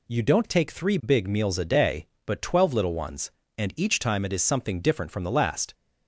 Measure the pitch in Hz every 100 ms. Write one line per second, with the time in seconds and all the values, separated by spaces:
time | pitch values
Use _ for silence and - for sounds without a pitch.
0 | - 117 110 185 - 180 156 - 180 196
1 | 110 135 95 104 104 92 82 143 101 71
2 | - _ - 104 - 175 185 120 90 82
3 | 71 69 - _ _ - 101 - 208 -
4 | 123 101 98 95 - 135 - 90 92 -
5 | 80 - 87 131 98 - - _ _ _